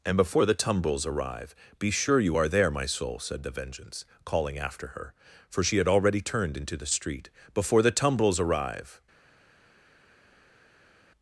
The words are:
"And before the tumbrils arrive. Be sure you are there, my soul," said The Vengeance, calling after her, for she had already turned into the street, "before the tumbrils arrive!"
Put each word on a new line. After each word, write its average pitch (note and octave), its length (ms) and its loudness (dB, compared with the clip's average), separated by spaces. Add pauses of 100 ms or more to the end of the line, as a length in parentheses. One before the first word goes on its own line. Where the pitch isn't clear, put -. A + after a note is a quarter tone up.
"And F#2+ 120 2
before C#3 280 4
the G#2 100 2
tumbrils E2+ 500 -2
arrive. C2 480 -6 (240)
Be G2+ 140 -2
sure C#3 280 2
you E2+ 180 2
are D#2+ 120 2
there, F2+ 240 4
my C#2 140 -4
soul," B1 340 -6
said C#2 240 -10
The C#2 80 -8
Vengeance, C2+ 540 -12 (180)
calling D2 340 -2
after C#2 300 -10
her, - 260 -12 (360)
for G2 120 0
she G2+ 160 2
had F2+ 100 4
already G2+ 340 4
turned F2+ 340 -2
into D2 220 -8
the - 80 -12
street, - 440 -6 (240)
"before A2 280 4
the A#2 100 4
tumbrils A2 480 2
arrive!" D2 640 -4 (2250)